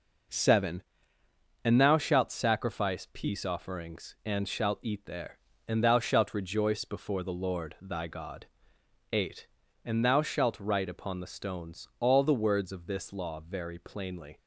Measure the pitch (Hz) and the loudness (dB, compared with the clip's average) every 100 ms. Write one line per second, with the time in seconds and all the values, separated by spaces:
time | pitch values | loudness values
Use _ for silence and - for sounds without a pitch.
0 | _ _ _ - - 110 95 90 _ _ | _ _ _ 0 4 6 4 -4 _ _
1 | _ _ _ _ _ _ 117 120 139 156 | _ _ _ _ _ _ 4 6 8 4
2 | - 143 - - 117 110 117 - 101 92 | 4 4 2 -2 0 0 -2 -2 -2 -2
3 | - - 120 98 95 87 - 92 85 80 | -8 -8 -6 -4 -4 -6 -6 -8 -8 -12
4 | - _ 110 101 98 - 104 104 117 104 | -16 _ -4 -2 -2 0 -2 0 -4 -6
5 | - 87 80 - _ _ - 113 117 120 | -6 -10 -10 -14 _ _ -2 2 4 4
6 | - 123 107 104 92 107 107 107 - 101 | 4 2 4 -2 -2 0 0 0 -4 -8
7 | - 95 90 90 92 90 80 - 95 85 | -4 -2 -2 -2 -2 -2 -4 -10 -8 -6
8 | 82 85 76 73 - _ _ _ _ _ | -6 -8 -10 -12 -16 _ _ _ _ _
9 | _ 107 90 - - _ _ _ 120 113 | _ 0 0 -6 -20 _ _ _ -4 0
10 | 120 139 151 - 127 - 101 101 92 85 | 4 2 2 0 0 0 -2 0 0 -6
11 | 98 90 90 - 101 90 82 - - _ | -6 -4 -6 -6 -6 -4 -8 -12 -18 _
12 | 120 135 139 131 107 101 92 95 85 98 | 4 4 4 2 4 2 0 -8 -6 -6
13 | - 98 85 80 80 92 85 85 - 104 | -6 -6 -6 -8 -8 -6 -6 -10 -10 -6
14 | 95 90 76 - | -6 -6 -10 -16